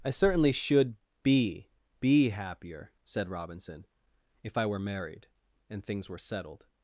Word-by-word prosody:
"I 135 - -2
certainly 160 +1 +4
should 135 -2 +3 0.3
be 135 -5 +2 0.3
be 135 0 +6
happier," 90 -5 -10
said 100 -3 -4
Robinson, 85 0 -11 0.6
"if 110 - -12
I 115 -2 +2
were 105 -1 -2
married, 100 -1 -7 0.4
and 100 -2 -10
things 100 -3 -6
were - - -11
settled." - - -9
105 Hz, 140 wpm, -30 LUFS, 95-135 Hz, 0.6 s, be